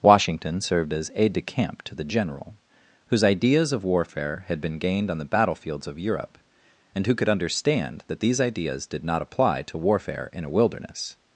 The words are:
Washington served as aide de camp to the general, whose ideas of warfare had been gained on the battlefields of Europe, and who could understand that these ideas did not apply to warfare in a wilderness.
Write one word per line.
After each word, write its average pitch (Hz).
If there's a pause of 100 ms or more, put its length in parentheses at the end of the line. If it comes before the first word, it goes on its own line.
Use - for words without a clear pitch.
Washington 90
served 80
as 78
aide 107
de 85
camp -
to -
the -
general, 101 (520)
whose 110
ideas 123
of 113
warfare 85
had 82
been 80
gained 95
on 80
the 76
battlefields 80
of 73
Europe, 92 (580)
and 98
who 120
could 107
understand 92
that 85
these 123
ideas 85
did 73
not 80
apply 78
to -
warfare 87
in 87
a 73
wilderness. - (180)